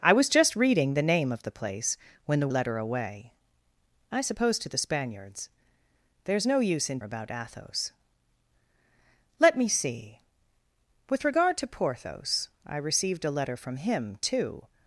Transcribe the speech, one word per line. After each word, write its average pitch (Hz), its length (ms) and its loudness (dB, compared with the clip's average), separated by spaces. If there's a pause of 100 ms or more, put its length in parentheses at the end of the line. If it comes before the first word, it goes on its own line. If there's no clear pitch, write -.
I 170 100 8
was 269 160 6
just - 260 4
reading 208 380 4
the 147 80 2
name 156 300 2
of 117 120 -6
the 107 80 -8
place 104 460 -6 (280)
when 147 140 2
the 143 80 2
letter 127 300 0
away, 110 560 -6 (760)
I 254 100 -2
suppose 233 380 0
to - 100 -8
the - 80 -6
Spaniards; 107 720 -6 (760)
there's 202 220 2
no 269 120 4
use 180 300 2
in 131 140 -4
about 110 280 -8
Athos. - 600 -6 (1500)
Let 330 180 8
me 254 120 2
see: 117 520 -4 (920)
with 262 140 0
regard 330 340 2
to - 80 -6
Porthos, - 800 -4 (180)
I 143 100 -8
received 160 480 -2
a 156 60 0
letter 135 260 -2
from 127 220 -10
him, 135 420 -2
too. - 480 -2 (180)